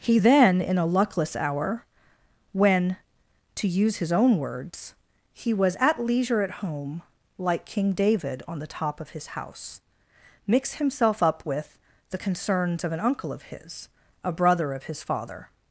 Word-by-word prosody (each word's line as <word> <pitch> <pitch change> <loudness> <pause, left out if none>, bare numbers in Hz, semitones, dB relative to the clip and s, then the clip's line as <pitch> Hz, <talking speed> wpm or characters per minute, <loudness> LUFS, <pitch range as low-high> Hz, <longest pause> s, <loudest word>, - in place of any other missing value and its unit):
He 230 -1 +5
then, 230 -4 +7
in 185 0 0
a 170 - +2
luckless 180 -2 +1
hour, 145 +11 -2 0.7
"when," 185 -2 +4 0.6
to 210 - -1
use 200 +4 +1
his 170 -1 -3
own 230 +4 +5
words, 140 +2 -8 0.4
"he 235 - -2
was 190 -3 +2
at 305 +4 +4
leisure 240 -1 +1
at 195 +1 -4
home, 150 -1 -6 0.3
like 180 -2 -2
King 200 -2 -1
David 195 -9 0
on 165 -3 -7
the 155 - -8
top 150 0 -5
of 155 - -10
his 155 -1 -11
house," - - -10 0.7
mix 255 +6 +2
himself 255 -8 +1
up 165 -2 +2
with 150 0 -5 0.4
the 185 - -4
concerns 185 -2 -2
of 165 - -2
an 160 - -4
uncle 245 +5 -1
of - - -12
his, - - -13 0.3
a 180 - -2
brother 170 -4 +2
of 135 - -9
his 155 -2 -8
father. - - -6
185 Hz, 165 wpm, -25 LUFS, 165-215 Hz, 0.7 s, then